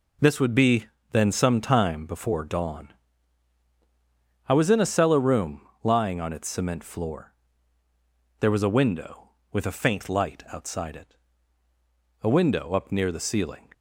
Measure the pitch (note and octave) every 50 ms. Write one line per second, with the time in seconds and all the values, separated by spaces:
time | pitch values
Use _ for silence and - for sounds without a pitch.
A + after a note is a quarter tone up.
0 | _ _ _ _ C#3 D3 C#3+ - C#3 B2 A2+ A#2+ C3+ B2+ B2 A2 - _ _ _
1 | _ _ - A2 G#2+ G2+ G2+ - - B2+ B2 A2+ G#2+ - - A#2+ G2+ F2 D#2 D#2
2 | D#2+ D#2+ F2 - - A#2+ F2 D#2+ D#2 D#2 F2 F2 F2 E2 D2+ D2 D2 - - _
3 | _ _ _ _ _ _ _ _ _ _ _ _ _ _ _ _ _ _ _ _
4 | _ _ _ _ _ _ _ _ _ - C3+ D3+ D#3+ E3+ A3 A3+ G3 - - -
5 | E3 D#3+ D#3+ C#3+ B2+ C3 C3 A2+ F2+ D2+ C#2+ C#2 - _ _ _ - A2 A#2 A#2
6 | A2 G2 F2+ F2 E2+ E2 D#2+ D#2 - - - - F#2 F2+ E2+ D#2+ - - - F2
7 | E2+ D#2+ D2+ - - _ _ _ _ _ _ _ _ _ _ _ _ _ _ _
8 | _ _ _ _ _ _ _ _ - G#2+ G#2 G#2 G#2 G2+ G2+ C3 C#3 A#2+ F2+ D#2
9 | - - - - - _ _ _ _ _ - G#2 - F#2+ - - - C3+ G#2+ F#2
10 | - - F#2 G2 G2 D2+ - - - - - D#2 _ - - F#2 E2+ E2 - D#2+
11 | - _ _ _ _ _ _ _ _ _ _ _ _ _ _ _ _ _ _ _
12 | _ _ _ _ - A2 B2 F3 F#3 D3+ G2+ D#2 C#2+ D2 F#2 F#2+ - - G2 G2
13 | F#2+ F2+ E2+ D#2+ - - - G#2+ F2+ D2 C#2+ - _ _ - _